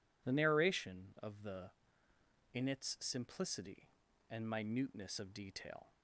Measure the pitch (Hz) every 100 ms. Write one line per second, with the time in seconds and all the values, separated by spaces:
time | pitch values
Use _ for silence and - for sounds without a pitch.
0 | _ _ 131 139 156 151 180 - - 92
1 | 95 - 107 104 104 92 92 _ _ _
2 | _ _ _ _ _ 120 131 135 - -
3 | - 127 120 - 185 - 98 - - _
4 | _ _ _ 113 113 110 107 120 135 -
5 | 92 - 98 104 98 - - - - _